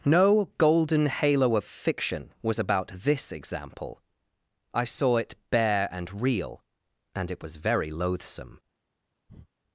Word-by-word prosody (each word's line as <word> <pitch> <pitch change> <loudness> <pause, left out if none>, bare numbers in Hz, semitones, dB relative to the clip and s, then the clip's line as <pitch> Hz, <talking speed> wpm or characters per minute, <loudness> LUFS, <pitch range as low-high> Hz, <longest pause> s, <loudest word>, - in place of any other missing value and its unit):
No 195 +7 +5
golden 155 -1 +4
halo 140 -4 +2
of 105 - 0
fiction - - -4
was 110 -1 +1
about 95 -1 0
this 135 +10 0
example, - - -7 0.7
I 120 - +1
saw 125 0 +4
it 115 - -4 0.2
bare 105 -4 +2
and 90 +3 -9
real, 125 -8 -2 0.5
and 95 -1 -4
it 90 - -8
was 80 0 -7
very 75 0 -1
loathsome. 90 +3 -4
115 Hz, 125 wpm, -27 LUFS, 95-145 Hz, 0.7 s, No